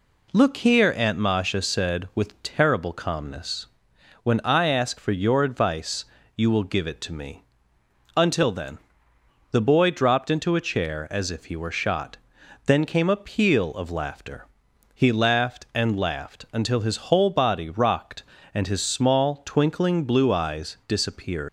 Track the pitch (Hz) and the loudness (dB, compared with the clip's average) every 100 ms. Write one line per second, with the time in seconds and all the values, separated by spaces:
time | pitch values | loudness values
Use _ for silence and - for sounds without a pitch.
0 | _ _ _ 190 269 - 240 240 196 - | _ _ _ 4 4 4 4 6 4 2
1 | 110 90 104 92 92 98 92 - 90 87 | 0 2 2 2 0 -2 -2 -2 0 -2
2 | 92 - 104 - - - 151 107 85 - | -4 -4 -4 -6 -10 0 2 2 -4 -6
3 | - 80 73 73 - - - _ _ _ | -6 -6 -8 -12 -10 -10 -12 _ _ _
4 | - - 120 113 - 151 170 131 123 - | -20 -4 0 0 2 0 2 0 -2 -4
5 | - 95 104 135 139 120 104 80 - - | -4 0 2 2 0 0 0 0 -6 -10
6 | - _ _ - 113 110 95 101 82 76 | -10 _ _ 0 2 2 0 -2 -4 -8
7 | - 80 69 - _ _ _ _ _ _ | -10 -10 -10 -14 _ _ _ _ _ _
8 | _ - 170 160 139 90 69 - _ _ | _ 0 2 2 0 -2 -10 -12 _ _
9 | _ _ _ _ _ 123 110 156 180 - | _ _ _ _ _ 0 4 4 4 2
10 | 127 131 - 156 170 170 - 110 80 78 | 2 2 0 -2 0 -2 -2 -4 -2 -6
11 | 78 101 90 80 - 82 82 - 107 82 | -6 -4 -4 -8 -8 -8 -6 -4 -2 -4
12 | 69 - _ _ - - - 143 156 170 | -6 -16 _ _ -20 -6 2 2 2 0
13 | 170 202 - - 208 127 85 73 85 82 | 2 0 -4 0 4 4 2 -4 -6 -4
14 | 73 - - 67 - _ _ _ _ _ | -6 -8 -16 -16 -18 _ _ _ _ _
15 | 127 110 117 120 123 - - 117 117 98 | 2 4 2 2 0 -6 -8 -2 0 0
16 | 90 71 - - - 113 107 120 110 104 | -2 -4 -10 -18 -8 -4 0 0 0 -4
17 | - 180 196 147 123 92 80 95 117 87 | 0 2 4 2 0 0 -4 0 0 0
18 | - - - - - 107 95 98 - - | -6 -20 -20 -20 -8 -4 -2 -2 -2 0
19 | 127 135 139 143 - - 151 - 180 175 | 2 2 2 -2 -4 0 0 0 0 0
20 | 127 123 135 90 80 78 78 - - 104 | 2 2 4 2 -2 -6 -10 -14 -4 -2
21 | - - - 82 71 | -2 -8 -8 -6 -6